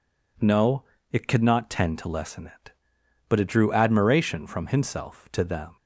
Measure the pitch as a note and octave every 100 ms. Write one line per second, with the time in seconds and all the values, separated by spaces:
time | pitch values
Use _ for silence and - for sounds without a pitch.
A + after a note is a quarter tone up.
0 | _ _ _ _ A2 G#2 A2 C3+ _ _
1 | _ A#2 - B2 A#2 A#2 A2 - F2 D#2+
2 | - D#2+ D2+ - D#2+ - - _ _ _
3 | _ _ _ G#2+ F#2+ A2+ G#2+ G#2+ A2+ A2
4 | G#2 D3+ D#3+ E2 - F2+ E2+ C#3 C3+ -
5 | - - - - F2 E2 D#2 -